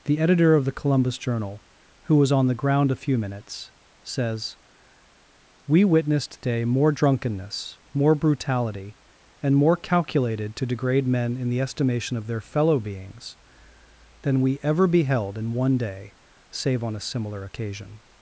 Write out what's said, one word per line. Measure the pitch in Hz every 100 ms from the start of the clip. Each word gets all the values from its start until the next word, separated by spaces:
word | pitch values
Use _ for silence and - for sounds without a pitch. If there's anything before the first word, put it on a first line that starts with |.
The | - 151
editor | 160 180 165
of | 156
the | 135
Columbus | - 143 135 123 -
Journal, | - 117 101 104 _ _ _ _
who | - 151
was | 139
on | 139 131
the |
ground | 117 139 139 143
a | 131
few | - 127
minutes, | 101 101 - - - _ _ _
says | - - 117 110 - - _ _ _ _ _ _ _ _ _ _ -
''we | 165
witnessed | 202 160 147 147 -
day | - 127 117
more | 117 127 151
drunkenness, | 147 143 131 123 98 101 - - - _
more | 139 143
brutality, | 151 156 147 - 127 117 104 98 - _ _ _ _
and | 143
more | 139 143
calculated | 170 - 175 160 147 123 110 107
to | -
degrade | 123 120 127 135
men | 127 123 120 123
in | 123
the | 123
estimation | 131 - 131 120 - 120
of |
their | 107 113
fellow | - 151 160 143
beings, | 107 95 95 113 - - _ - - _ _ _ _ _
than | 143 131
we | 131 139
ever | 151 156 185
beheld | 170 135 131 101 104
in | 113
one | 117 131 127
day, | 113 98 101 _ _ _ _
save | - 143 123
on | 117
a | 107 -
similar | 123 107 104
occasion." | 98 - 107 98 101 107 _ _